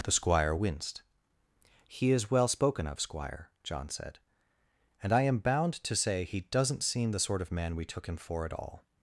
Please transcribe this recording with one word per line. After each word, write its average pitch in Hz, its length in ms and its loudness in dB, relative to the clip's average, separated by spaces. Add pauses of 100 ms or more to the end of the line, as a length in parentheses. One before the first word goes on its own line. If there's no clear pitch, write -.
The - 80 -2
squire 78 440 4
winced. 82 480 -2 (880)
"He 131 220 0
is 117 200 2
well 123 160 6
spoken 139 400 0
of, 71 140 -8
squire," 71 500 -8 (140)
John 71 240 -6
said, - 300 -10 (840)
"and 101 80 2
I 123 120 6
am 135 160 2
bound 147 340 2
to - 220 -6
say 95 280 0
he 98 160 -4
doesn't 127 460 0
seem 117 260 0
the 101 80 0
sort 98 220 0
of 90 100 -4
man 85 240 0
we 82 80 -2
took - 240 -8
him 85 80 -4
for 82 300 -6
at 78 80 -6
all. - 280 -10 (220)